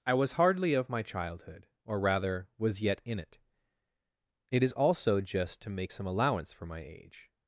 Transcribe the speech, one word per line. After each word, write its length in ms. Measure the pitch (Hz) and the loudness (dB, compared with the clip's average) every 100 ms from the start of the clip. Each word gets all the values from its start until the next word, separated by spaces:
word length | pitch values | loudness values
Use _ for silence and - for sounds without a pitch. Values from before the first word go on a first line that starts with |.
I 120 | - | 2
was 160 | 127 135 | 2 2
hardly 420 | - 180 185 180 | 4 4 4 2
of 160 | 135 123 | 2 0
my 140 | 117 | -4
childhood, 640 | 110 95 85 87 - 80 - _ | -4 -4 -4 -6 -14 -18 -20 _
or 140 | - 104 | -4 0
rather, 500 | 98 95 92 92 92 - | 2 2 2 -2 -6 -2
was 240 | 110 101 | -2 2
yet 220 | 104 98 | 0 0
in 140 | 117 107 | -4 -8
it. 180 | 78 - _ _ _ _ _ _ _ _ _ _ _ | -8 -20 _ _ _ _ _ _ _ _ _ _ _
It 120 | 127 | 2
is 100 | 127 | 2
also 480 | 127 147 180 - 101 | 4 2 2 2 2
just 400 | 98 98 87 - | 0 -2 -2 -6
to 80 | 110 | -8
make 240 | 95 92 | -6 -6
some 160 | - 98 | -6 -4
allowance 460 | 92 135 101 76 | 0 0 0 -6
for 140 | - 85 | -14 -12
my 120 | 82 | -10
age. 540 | 76 80 - - - _ | -12 -16 -20 -20 -20 _